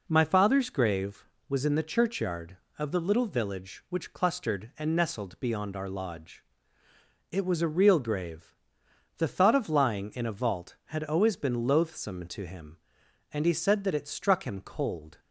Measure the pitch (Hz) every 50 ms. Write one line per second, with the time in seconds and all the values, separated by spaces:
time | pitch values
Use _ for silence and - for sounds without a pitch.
0 | _ - 160 160 160 - - 185 196 214 262 277 247 - - - 123 107 101 95
1 | 95 98 101 - - _ _ _ _ _ 135 131 131 147 147 156 151 - - 233
2 | 240 226 - - 117 95 87 85 85 87 92 - _ _ _ - 151 143 156 180
3 | 165 180 202 240 254 202 135 127 110 101 98 95 92 92 - - _ _ 175 175
4 | - - _ - 190 175 - - - 117 104 95 101 117 _ - 151 156 165 170
5 | 170 - - 113 101 90 - _ - 120 110 104 104 101 95 98 98 95 95 98
6 | 92 90 82 85 82 - - - _ _ _ _ _ _ _ _ _ _ _ _
7 | _ _ _ _ _ _ - 190 185 180 180 151 170 160 151 170 196 208 190 151
8 | 120 117 107 95 90 85 80 78 - _ _ _ _ _ _ _ _ _ _ _
9 | _ _ _ - 165 139 - - 185 208 247 277 208 - 156 147 139 123 107 101
10 | 98 107 - 127 117 117 104 98 127 117 101 87 87 - - _ _ _ 151 156
11 | 151 147 151 170 208 226 185 - - 131 123 120 117 123 139 160 170 160 - -
12 | - - 95 90 87 87 - - 95 82 90 87 78 76 80 _ _ _ _ _
13 | _ _ _ _ _ _ - 147 151 170 160 - - 196 208 202 190 196 151 147
14 | 143 - - - - 202 190 - - 127 101 95 - - - - 147 117 92 80
15 | 76 80 - - _ _